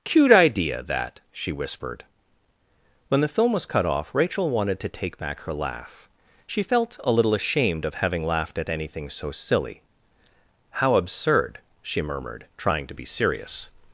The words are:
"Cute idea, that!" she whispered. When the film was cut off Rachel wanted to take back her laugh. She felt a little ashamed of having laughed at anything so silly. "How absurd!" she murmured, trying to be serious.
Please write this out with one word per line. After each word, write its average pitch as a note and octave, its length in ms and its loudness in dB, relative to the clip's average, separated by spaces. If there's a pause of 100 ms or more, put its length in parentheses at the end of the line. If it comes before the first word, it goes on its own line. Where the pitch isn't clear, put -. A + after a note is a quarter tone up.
"Cute C#4+ 280 6
idea, G2 500 6
that!" B1+ 380 -4 (120)
she - 200 -6
whispered. C2+ 540 -6 (1040)
When C#3 120 4
the D3+ 60 2
film A#3 260 2
was - 140 -2
cut G2 180 2
off D2+ 300 -2
Rachel E3+ 340 0
wanted G2+ 300 0
to G2+ 100 -6
take - 300 -8
back D2 220 -8
her E2 120 -6
laugh. C2+ 560 -8 (360)
She - 160 -4
felt A#3 420 0
a B2+ 80 2
little A2+ 220 4
ashamed G2 500 0
of D#2 120 -4
having F2 280 -2
laughed D#2+ 340 -2
at D#2+ 120 -4
anything D#2 400 -6
so - 200 -6
silly. C#2 540 -2 (840)
"How C3 260 2
absurd!" F#2 640 0 (220)
she - 200 -4
murmured, C2+ 440 -6 (100)
trying D#2 320 -2
to - 60 -14
be B1+ 100 -12
serious. - 640 -2 (260)